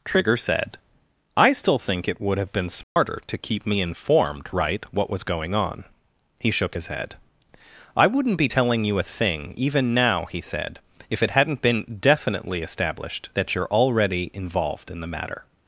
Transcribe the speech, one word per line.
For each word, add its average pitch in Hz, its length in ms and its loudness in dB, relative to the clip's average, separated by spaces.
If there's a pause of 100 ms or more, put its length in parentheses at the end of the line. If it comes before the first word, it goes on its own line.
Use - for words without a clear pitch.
Trigger 104 340 2
said, - 400 -2 (600)
"I 220 160 8
still 160 240 2
think 92 300 -2
it 95 120 -4
would 98 200 0
have 101 120 -4
been 90 180 -2
smarter - 580 -2
to - 100 -6
keep - 300 -4
me 104 140 0
informed 87 720 0
right 87 400 0
what 98 180 0
was 95 140 -4
going 85 320 -2
on." 95 300 -2 (520)
He 110 140 0
shook - 240 -2
his - 140 -6
head. - 280 -8 (800)
"I 135 100 8
wouldn't 247 300 0
be 139 140 0
telling 120 380 2
you 104 120 2
a 87 60 2
thing 78 520 -2
even 131 380 0
now," 120 320 2
he - 160 -6
said, 82 380 -6 (320)
"if 110 100 0
it - 80 2
hadn't 143 320 2
been 113 400 0
definitely 101 600 2
established - 720 -6
that - 180 -2
you're 92 180 -2
already 104 640 2
involved 90 560 -4
in 85 100 -10
the 82 140 -6
matter. - 320 -8 (220)